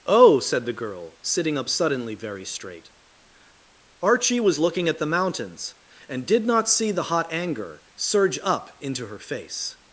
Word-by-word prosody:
"Oh!" 445 -5 +9
said 120 - -1
the 120 - -3
girl, 90 -7 -10
sitting 155 -4 0
up 130 -2 -5
suddenly 130 -6 0
very 100 -2 -10
straight. 85 -3 -10 1.1
Archie 245 +5 +4
was 190 -9 +3
looking 170 +1 +1
at 155 - 0
the 155 - -2
mountains, 170 - -3 0.3
and 130 0 -7
did 220 +4 +3
not 225 -2 +2
see 220 -1 +5
the 180 -4 -2
hot 165 0 0
anger 165 -2 -5
surge 195 -2 +2
up 185 -2 -2
into 135 -4 -6
her 105 -1 -13
face. - - -7
165 Hz, 165 wpm, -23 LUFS, 120-200 Hz, 1.1 s, Oh